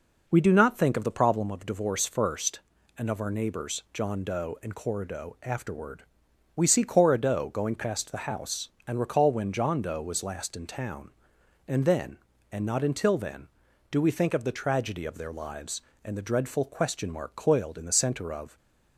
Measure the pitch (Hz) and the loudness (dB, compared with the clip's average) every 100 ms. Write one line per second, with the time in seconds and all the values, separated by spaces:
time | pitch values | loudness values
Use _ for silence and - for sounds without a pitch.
0 | _ _ _ 165 180 190 233 - 151 120 | _ _ _ 6 8 8 6 6 2 2
1 | 110 - 120 110 101 95 - 98 104 95 | -2 4 4 4 -2 -4 -6 -4 -2 -2
2 | - - 101 76 - - _ _ _ - | -2 0 0 0 -6 -6 _ _ _ -6
3 | 113 104 104 104 110 95 73 - _ - | -2 -2 -2 0 -2 -4 -6 -8 _ -4
4 | 104 101 95 90 82 - 113 - 127 101 | -2 -2 -2 -4 -4 -6 -10 -6 -4 -4
5 | 92 80 82 - 123 120 - 76 76 - | -6 -8 -10 -12 -6 -6 -6 -10 -10 -14
6 | - _ _ _ _ - 170 - 226 185 | -20 _ _ _ _ 0 4 4 6 6
7 | 175 123 135 104 71 104 107 113 117 110 | 8 6 2 0 -2 -2 -2 -2 -4 -4
8 | - - - 107 - - - _ - 120 | -6 -6 -6 -6 -6 -8 -8 _ -6 -4
9 | 120 147 147 117 101 98 127 165 92 78 | 0 4 4 4 -2 0 0 0 -2 -4
10 | 82 87 95 90 - 87 85 - 123 73 | -4 -4 -6 -8 -10 -10 -10 -6 -6 -8
11 | 67 _ _ _ _ _ - 131 135 170 | -14 _ _ _ _ _ -2 2 4 2
12 | 73 73 _ _ _ 101 104 123 147 139 | -2 -14 _ _ _ -4 -2 0 0 2
13 | 208 180 90 67 76 _ _ _ _ 143 | 2 2 -4 -10 -18 _ _ _ _ 2
14 | 160 - 170 151 120 - 143 135 110 90 | 2 2 0 0 -2 -4 0 0 -2 -6
15 | 78 78 82 80 76 73 78 - _ _ | -6 -8 -10 -8 -8 -10 -10 -12 _ _
16 | 107 104 101 120 131 - 135 - 156 - | -8 -6 0 0 0 -2 -4 -2 -2 -2
17 | 92 80 71 - - 147 80 80 85 87 | -6 -6 -10 0 4 4 2 -8 0 2
18 | 131 - 85 76 76 _ _ _ _ | 2 -2 -6 -8 -10 _ _ _ _